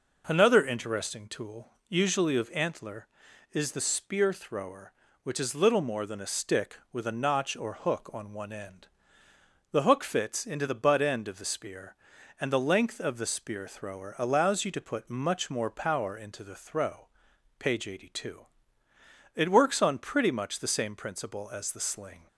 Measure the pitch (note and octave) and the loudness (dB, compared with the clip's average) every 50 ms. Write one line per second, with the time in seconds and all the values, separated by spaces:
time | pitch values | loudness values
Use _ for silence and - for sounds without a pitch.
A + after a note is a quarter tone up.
0 | _ _ _ _ _ - D#3+ E3 G3+ A#3+ B3 G#3+ C3+ C3+ A#2+ A#2 - A#2 A2 G#2 | _ _ _ _ _ 0 6 8 8 10 10 8 6 6 -4 -4 -2 -2 -2 -2
1 | - - - A2+ G#2 G#2+ - - A#2 G#2 G#2+ A#2 A#2 - _ _ _ _ - E3+ | -2 -6 -10 -12 -12 -12 -10 -10 -10 -10 -10 -14 -16 -18 _ _ _ _ 2 2
2 | G3 G3 F3+ G3+ F3 D#3+ C#3 A#2+ A2+ - - D#3+ D3+ E3+ D#3+ - - G#2+ G2+ A2+ | 2 2 2 2 2 4 4 2 2 0 -2 -2 -2 -2 -4 -8 -12 -10 -10 -12
3 | - _ _ _ - - - - - _ - D#3 D3+ C3 - D3 - - - - | -14 _ _ _ -20 -20 -20 -20 -20 _ -2 -2 -2 -2 -4 -4 -2 -2 -2 -4
4 | _ _ G3 G3 G3+ G3 F#3 - - - A#2 G2+ F#2+ F#2 F#2+ F#2+ G2 - _ _ | _ _ 2 4 4 2 2 -2 -10 -8 -6 -6 -6 -8 -12 -16 -18 -20 _ _
5 | _ _ _ _ _ C#3 A#2+ - C#3 A#2+ B2+ C#3+ F3+ A3 A#3+ G3+ D#3 A#2+ G#2+ G#2 | _ _ _ _ _ -6 -4 -2 -4 -4 0 4 4 4 6 4 0 0 -2 -4
6 | G#2 G2+ G#2+ G2+ G2 - - - - - E3+ A#2 G2+ - - - _ _ - B2 | -4 -4 -6 -8 -6 -6 -4 -6 0 2 2 2 2 -2 -12 -20 _ _ -8 -4
7 | G#2+ A2+ A2+ A#2 C3 C#3+ C#3+ C#3 C3+ - - A#2+ C3 A2 - - - F3 B2+ - | -4 -4 -2 0 0 2 2 2 0 -2 -6 -6 -6 -8 -8 -4 -2 -2 -2 -2
8 | - - - A2+ G#2 G#2 G#2 G#2 G#2 G2+ G#2+ G#2 G2+ G2 F#2+ F2+ - _ _ _ | -4 -12 -12 -12 -12 -10 -10 -10 -10 -8 -10 -12 -12 -14 -16 -20 -20 _ _ _
9 | _ _ _ _ _ - _ _ _ _ _ _ _ _ - D3+ C3+ G3+ C#4 F3+ | _ _ _ _ _ -20 _ _ _ _ _ _ _ _ 0 2 6 6 6 4
10 | - - - B2+ G#2+ G#2+ - - - A#3 D#3 D3 D3 C#3 C3 A2+ G#2+ D3 D3 C#3 | 4 -2 0 0 0 0 -4 -6 -6 -4 -4 -4 -2 -2 -2 4 4 4 6 6
11 | D3+ D3 C3+ A#2 G#2+ G#2+ F#2 - G2+ - - - - G#2 F#2+ F#2 F#2 - - _ | 4 2 0 -2 -4 -8 -10 -8 -6 -6 -6 -6 -8 -14 -14 -14 -14 -16 -20 _
12 | _ - - - - - - - D3 C3+ C3+ C3 B2+ C#3+ F3 G#3+ A#3+ A#3 - - | _ -20 -20 -20 -20 -20 -8 -6 -2 0 2 2 4 4 4 4 4 0 -2 -4
13 | F3+ D3+ B2 A#2 A2+ - - - _ - A2 G2 G2 F#2 - - - G2 F#2+ F#2+ | -4 -4 -2 -2 -4 -4 -4 -6 _ -8 -8 -8 -8 -12 -12 -12 -10 -10 -10 -10
14 | F#2+ G2+ - - B2 A#2+ C3+ D3 E3+ F#3+ G#3 F#3+ - G3 - C#3+ - - - A2 | -10 -12 -6 -4 -2 2 2 4 4 2 2 0 -4 -4 -6 -6 -6 -6 -6 -6
15 | - - B2 B2+ C#3 E3 F3+ - - - C#3 A#2+ A2+ G#2+ - - - E3 D#3 C#3 | -6 -8 -6 -2 -2 -2 -2 -2 -4 -6 -2 -2 -2 -2 -4 -2 -2 0 0 0
16 | A2 F#2+ G2 A2 G#2+ G#2 - - G#2+ G2 F#2+ - - - - D#3 C#3+ G2+ F2+ - | 0 -2 -6 -8 -12 -14 -14 -14 -14 -14 -14 -16 -18 -6 -2 -2 -2 -2 -4 -8
17 | - _ _ _ _ _ _ _ _ _ _ _ - C#3+ A#2+ A#2 - G#2 F#2+ F#2 | -20 _ _ _ _ _ _ _ _ _ _ _ 0 0 0 0 -4 -8 -10 -12
18 | - F2 _ - - - F2 - - _ _ _ _ _ _ _ _ _ _ _ | -14 -12 _ -10 -10 -10 -12 -12 -20 _ _ _ _ _ _ _ _ _ _ _
19 | - - - - - - _ - D#3 F3+ F#3 A#3 C#4 C4 - - G#3 D#3+ C#3 B2 | -20 -20 -20 -20 -20 -12 _ -2 0 8 8 8 8 8 4 4 4 4 2 0
20 | - - - C#4+ B3+ F#3 C3+ G#2+ G2+ - - - - A#2 - - A#2 G#2 G#2 - | -8 0 0 2 4 4 2 0 -4 -4 -6 -6 -4 -2 0 0 -2 -2 -6 -8
21 | - A2 F#2+ - - A2 - G#2 G#2 A2 A#2+ G2+ G2 - - - - - - G#2+ | -10 -10 -8 -8 -10 -8 -8 -10 -10 -8 -10 -8 -8 -8 -6 -4 -6 -6 -6 -8
22 | G#2 A#2 F2 E2+ E2 _ _ | -12 -16 -16 -20 -20 _ _